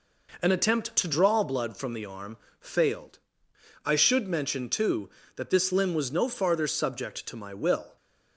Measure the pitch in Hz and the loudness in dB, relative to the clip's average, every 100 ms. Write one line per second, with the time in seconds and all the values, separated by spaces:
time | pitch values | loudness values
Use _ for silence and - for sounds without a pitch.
0 | _ _ _ - 180 185 214 233 - - | _ _ _ -2 2 2 2 0 0 -4
1 | 170 143 190 220 160 131 117 104 131 117 | -2 4 4 4 0 -2 -4 -6 -6 -6
2 | 101 95 101 113 _ _ - - 156 98 | -8 -10 -12 -12 _ _ -4 2 2 0
3 | 73 - _ _ _ _ - - - 151 | -8 -20 _ _ _ _ -20 -8 0 2
4 | - 254 190 165 139 139 123 - 214 120 | 4 2 2 -2 -2 -4 -4 0 0 0
5 | 98 - - - 131 185 - 185 190 160 | -4 -16 -18 -10 0 2 2 2 2 0
6 | 131 151 247 - 185 165 151 - 143 120 | 0 0 -2 0 0 2 0 0 -2 -2
7 | 113 - - 120 101 98 156 165 - _ | -8 -8 -10 -10 -10 -2 0 0 -2 _
8 | _ _ _ | _ _ _